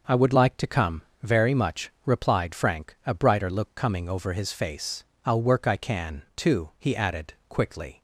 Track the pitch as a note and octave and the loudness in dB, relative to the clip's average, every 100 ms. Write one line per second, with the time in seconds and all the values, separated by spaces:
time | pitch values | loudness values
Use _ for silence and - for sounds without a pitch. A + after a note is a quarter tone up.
0 | - B2+ C3 C3 B2+ - - - F2+ D#2+ | 2 4 6 6 4 2 -2 0 0 -2
1 | _ _ G#2 A2+ A2+ C3+ F#2 - - _ | _ _ 2 4 4 2 0 -4 -14 _
2 | - B2 - G2+ E2+ - A#2 D#2+ D2+ _ | -2 0 2 2 0 -2 -2 -2 -10 _
3 | - F#2+ C3 G#2 F#2 F#2+ G#2 - B2+ F#2+ | -8 2 2 4 0 -4 -6 -4 -2 -2
4 | E2+ F#2+ G2 F2+ G2 - E2+ D2 - - | -4 -4 -4 -4 -6 -6 -6 -6 -10 -10
5 | _ _ - A#2 A#2 B2+ A#2+ G2+ - G2 | _ _ -2 0 2 2 2 -2 -2 -6
6 | D#2+ C#2+ - - F3 A2 D#2 _ C#3+ A2+ | -6 -10 -14 -4 0 0 -4 _ -4 -2
7 | G2+ E2 D2+ - _ - A2 - D2 - | -2 -4 -10 -20 _ -4 -4 -6 -14 -14